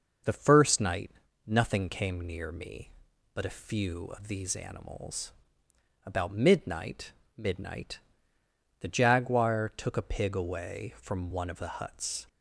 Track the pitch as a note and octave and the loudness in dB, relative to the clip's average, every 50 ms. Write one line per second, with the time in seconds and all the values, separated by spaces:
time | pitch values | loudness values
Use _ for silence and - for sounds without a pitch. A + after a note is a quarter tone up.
0 | _ _ _ _ _ - G#2+ - - - D3 D3+ D3+ - - - G#2+ F2+ F2 F#2+ | _ _ _ _ _ -4 -4 2 6 8 10 10 10 8 4 2 2 0 0 -2
1 | G2+ - - - _ _ _ _ _ A2 G#2+ A#2 A#2 - - G2+ F#2+ F2 - - | -6 -10 -14 -20 _ _ _ _ _ 2 2 2 4 4 0 0 0 -2 -2 -2
2 | G#2 F#2+ F2+ F2 F2 E2+ E2 E2 D#2+ D#2+ E2 E2 F2 - - - - - - - | -2 -2 -2 -4 -6 -6 -6 -6 -6 -8 -8 -10 -10 -12 -12 -14 -16 -18 -20 -20
3 | - _ _ _ _ _ _ A2 G2 G2+ - - - - A2+ G#2+ G2+ F#2 E2+ E2+ | -20 _ _ _ _ _ _ -4 -4 -4 -6 -8 -8 -4 -2 0 0 -2 -2 -6
4 | F2+ E2+ - - G2+ G#2+ G#2 F#2+ F#2+ F#2 - F#2+ F2 F#2 F2+ - - - - - | -8 -10 -10 -12 -8 -6 -6 -6 -4 -4 -6 -6 -6 -10 -12 -12 -12 -12 -12 -12
5 | - - - - - - - - _ _ _ _ _ _ _ _ _ _ _ _ | -12 -10 -8 -10 -10 -10 -14 -20 _ _ _ _ _ _ _ _ _ _ _ _
6 | _ G#2+ F#2+ G2 F2+ F2+ G2+ G#2 A#2+ E3+ G3 D3 - - E2+ D#2+ F2+ - - - | _ -4 -2 -2 -2 -2 -2 4 6 6 6 6 4 -6 -6 -6 -6 -8 -10 -10
7 | - - - _ _ _ _ - G#2+ G2+ F2+ - F#2 F2 E2+ - - _ - - | -14 -18 -18 _ _ _ _ -4 -4 -4 -4 -2 -6 -10 -8 -10 -10 _ -14 -18
8 | _ _ _ _ _ _ _ _ _ _ _ _ _ _ _ _ - F2 - - | _ _ _ _ _ _ _ _ _ _ _ _ _ _ _ _ -10 -4 2 4
9 | B2 A#2+ B2 B2+ B2+ B2+ B2 A#2+ A#2 A2+ A2+ A2 A2 G#2+ - - - B2 - A#2 | 6 6 6 6 4 2 2 4 4 4 2 0 0 -4 -4 -4 -6 -2 -2 -2
10 | G#2 - - - G#2 G2 G2+ F#2+ F2+ F2 F2+ E2+ F2+ F#2+ F#2+ G2 G#2 G#2 - - | -2 -2 0 0 0 0 0 -2 -2 -2 -4 -6 -6 -8 -8 -8 -8 -10 -12 -14
11 | - - G#2 F#2 F2+ F2+ F2 F2+ F2 F2 E2 - F#2 E2 - - - - - - | -8 -6 -4 -4 -4 -4 -4 -4 -4 -4 -6 -8 -8 -8 -6 -8 -8 -10 -8 -8
12 | - - - - - - _ _ | -8 -6 -6 -8 -10 -14 _ _